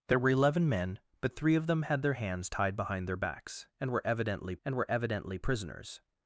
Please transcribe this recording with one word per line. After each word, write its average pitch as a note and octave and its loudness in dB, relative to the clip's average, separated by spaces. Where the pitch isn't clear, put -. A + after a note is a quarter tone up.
There B2+ 4
were B2+ 4
eleven C#3+ 4
men, F#2 0
but - -2
three D#3+ 4
of D#3+ 2
them D#3+ 0
had D3 0
their C#3+ 2
hands F#2+ -4
tied G2 0
behind F#2+ -2
their F#2 0
backs, - -8
and C3 -4
were B2 -2
evidently G#2+ -2
and C3+ -2
were B2+ 0
evidently A2+ -2
prisoners. - -2